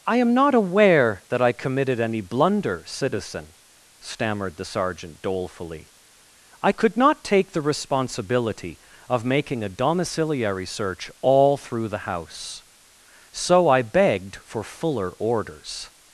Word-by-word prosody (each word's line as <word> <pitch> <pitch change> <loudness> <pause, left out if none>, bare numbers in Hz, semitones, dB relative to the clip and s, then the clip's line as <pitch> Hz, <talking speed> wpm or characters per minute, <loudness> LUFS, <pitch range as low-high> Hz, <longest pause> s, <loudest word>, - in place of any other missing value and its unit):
"I - - +3
am 240 -1 +4
not 275 +2 +5
aware 180 - +5
that 125 - -1
I 120 -1 +5
committed 130 -1 -2
any 115 -1 -2
blunder, 155 - 0
citizen," 75 0 -6 0.5
stammered 100 -6 -5
the - - -9
sergeant 85 -3 -6
dolefully. 90 -4 -8 0.7
"I 195 - +5
could 225 +2 0
not 290 +4 +4
take 195 -2 +2
the 165 - -2
responsibility 125 - -3 0.3
of 125 -2 -1
making 135 -2 -1
a 100 - -5
domiciliary 150 - -1
search - - -6
all 135 +2 +5
through 115 -4 -6
the 105 -1 -6
house. 90 -4 -9 0.7
So 180 -1 +4
I 130 0 +6
begged 110 - +1
for - - -9
fuller 120 - -4
orders." - - -5
125 Hz, 130 wpm, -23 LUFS, 100-165 Hz, 0.7 s, I